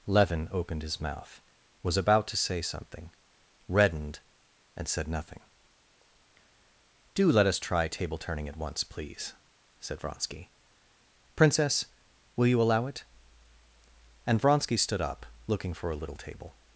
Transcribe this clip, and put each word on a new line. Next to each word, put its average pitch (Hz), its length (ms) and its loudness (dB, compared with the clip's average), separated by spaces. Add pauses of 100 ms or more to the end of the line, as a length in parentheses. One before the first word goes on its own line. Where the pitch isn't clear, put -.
Levin 90 440 4
opened 85 300 -2
his 78 180 -8
mouth, - 420 -8 (420)
was 85 140 0
about 104 300 4
to - 100 -8
say 87 240 -2
something, - 500 -10 (560)
reddened, 82 520 2 (560)
and 80 120 -6
said 80 200 -4
nothing. 80 340 -6 (1700)
"Do 196 180 4
let 107 140 6
us 95 140 2
try 82 280 0
table 80 300 -4
turning 76 300 -6
at 73 100 -10
once, 76 260 -6
please," - 500 -10 (460)
said - 220 -10
Vronsky. - 520 -10 (840)
"Princess, 151 520 2 (500)
will 123 100 4
you 120 160 4
allow 113 240 2
it?" - 180 -12 (1200)
And 117 160 2
Vronsky 143 360 4
stood 98 240 -2
up, 69 260 -6 (220)
looking 92 260 -2
for 87 160 -4
a 78 60 -2
little 76 200 -8
table. - 420 -14 (180)